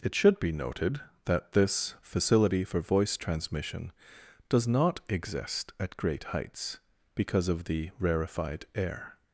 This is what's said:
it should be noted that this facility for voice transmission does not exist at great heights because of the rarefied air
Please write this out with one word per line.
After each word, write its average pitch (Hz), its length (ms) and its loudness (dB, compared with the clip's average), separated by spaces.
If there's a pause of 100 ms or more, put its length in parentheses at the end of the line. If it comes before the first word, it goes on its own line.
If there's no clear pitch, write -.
it - 140 -2
should 196 240 6
be 85 120 0
noted 76 480 -2 (260)
that - 260 0
this - 500 2
facility 101 640 2
for 90 180 -2
voice 98 380 0
transmission - 760 -6 (560)
does 120 200 2
not 139 420 2
exist - 680 -6
at - 200 -6
great 76 280 -2
heights - 540 -8 (360)
because 90 320 2
of 85 180 0
the 82 340 -4
rarefied 80 760 -2
air - 460 -6 (140)